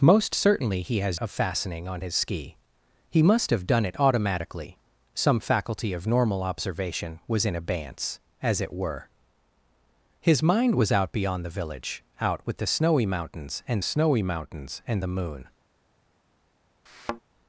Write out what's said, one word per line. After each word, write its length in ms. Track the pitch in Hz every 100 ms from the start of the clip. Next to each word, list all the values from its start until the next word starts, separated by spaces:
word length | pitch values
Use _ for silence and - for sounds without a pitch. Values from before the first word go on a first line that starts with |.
Most 300 | 135 214 -
certainly 480 | - 196 208 117 92
he 200 | - 113
has 180 | 98 87
of 120 | 110
fastening 560 | - 98 90 98 82 90
on 140 | 90
his 160 | 90 -
ski; 400 | - 90 67 - _ _ _ _ _
he 120 | 160
must 280 | 160 226 -
have 160 | 107 90
done 180 | 117
it 160 | 98 -
automatically. 760 | 139 120 104 92 82 87 76 - _ _ _
Some 240 | - 147 123
faculty 540 | - 117 - 113 110
of 160 | 87 98
normal 340 | 120 117 98
observation 760 | 92 87 101 85 90 - 85 80 -
was 160 | 110
in 100 | 104
abeyance, 680 | 85 85 87 71 55 - - _ _
as 200 | 127 107
it 100 | 101
were. 380 | 90 90 71 - _ _ _ _ _ _ _ _ _ _ _
His 200 | - 139
mind 340 | 156 202 254 165
was 160 | 107
out 200 | 104 95
beyond 320 | 110 95 90
the 140 | 87 87
village 480 | 80 69 - - _ -
out 180 | 110 87 -
with 100 | -
the 100 | 107
snowy 380 | - 160 151 104
mountains 560 | 92 80 85 73 - -
and 160 | 113
snowy 400 | - 147 160 123
mountains 580 | 92 85 76 78 67 - -
and 160 | 107
the 40 | 90
moon. 420 | 92 87 71 - _ _ _ _ _ _ _ _ _ _ _ _ _ _ - - 233 _ _